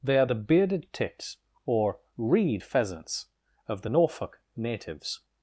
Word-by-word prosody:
They 135 0 +4
are 135 - +7
the 125 -1 +2
bearded 170 - +3
tits, - - -5 0.3
or' 110 -4 +1 0.2
reed 120 - +2
pheasants' 90 -6 -2 0.4
of 105 -3 -5
the - - -6
Norfolk 165 0 +2 0.2
natives. 110 -10 -5
120 Hz, 135 wpm, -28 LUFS, 105-160 Hz, 0.4 s, are